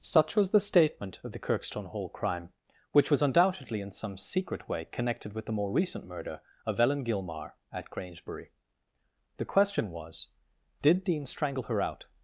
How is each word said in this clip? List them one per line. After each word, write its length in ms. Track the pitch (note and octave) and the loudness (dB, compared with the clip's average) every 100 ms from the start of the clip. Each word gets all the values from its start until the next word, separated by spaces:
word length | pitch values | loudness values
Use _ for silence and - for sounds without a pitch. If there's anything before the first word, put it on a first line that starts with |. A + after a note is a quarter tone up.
Such 340 | - D#3+ D#3+ | 4 2 4
was 140 | G#3+ F#3+ | 2 4
the 100 | G#3 | 4
statement 600 | - F#3 D#3 - G2 - A#2+ | 6 6 4 0 -8 -8 -10
of 80 | |
the 60 | G2+ | -6
Kirkstone 480 | - A2 - A2 F#2+ | -2 -2 -2 -6 -4
Hall 200 | G#2+ F#2 | -4 -6
Crime, 460 | - G2+ F2 F2 _ _ _ _ | -2 -2 -2 -6 _ _ _ _
which 180 | D3 C#3 | 4 4
was 100 | C#3 | 2
undoubtedly 600 | C#3+ D3 F#3+ F3 C3 G#2+ | 4 4 4 0 -6 -4
in 100 | G2 | -4
some 240 | - G#2 F#2+ | -6 -6 -2
secret 540 | - F#3+ F#3 F2+ - | 0 0 0 -6 -4
way 160 | E2+ E2 | -6 -4
connected 500 | - B2 A#2 A2 G#2+ | -4 -2 -2 -6 -6
with 100 | - | -2
the 60 | |
more 220 | G#2+ G2+ | -2 0
recent 320 | A#2 F#3+ - F#2 | 0 0 -4 -6
murder 340 | F2+ E2 D#2 _ _ - | -6 -6 -8 _ _ -4
of 140 | G2+ | 2
Ellen 240 | A#2+ C#3+ | 2 2
Gilmar 520 | A#2 G#2 F#2 D#2 D#2 _ _ | -2 -2 -2 -6 -8 _ _
at 200 | F#2+ - | -10 -8
Grangebury. 580 | - F#2 E2+ - D#2+ D#2+ _ _ _ _ _ _ _ _ - | -8 -8 -10 -10 -10 -10 _ _ _ _ _ _ _ _ -8
The 100 | A#2+ | 2
question 460 | F#3+ G3 - G#2+ | 4 4 0 -4
was, 360 | E2 D#2+ - - _ _ _ _ _ | -6 -6 -8 -8 _ _ _ _ _
did 220 | C#3+ F3+ | 4 4
Dean 220 | F#3+ D#3 C#3 | 2 0 -2
strangle 380 | - C#3+ C3+ | -2 -2 -2
her 180 | B2 A2 | -2 0
out 240 | F2 D2+ - _ | 0 -4 -18 _